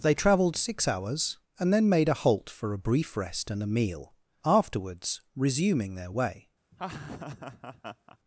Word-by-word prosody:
They 155 -1 +4
travelled 185 -4 +4
six 230 -3 0
hours 110 - -1 0.2
and 180 0 +2
then 215 +1 +5
made 160 -5 +4
a 155 - +3
halt 100 - +1
for 105 -2 -6
a 100 - -6
brief 125 +11 -1
rest 95 0 -5
and 105 -1 -5
a 105 - -4
meal, 105 -5 -3 0.3
afterwards 95 -3 +1
resuming 135 - +1
their 90 -1 -11
way. 125 +5 -4
125 Hz, 145 wpm, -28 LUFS, 100-160 Hz, 0.3 s, then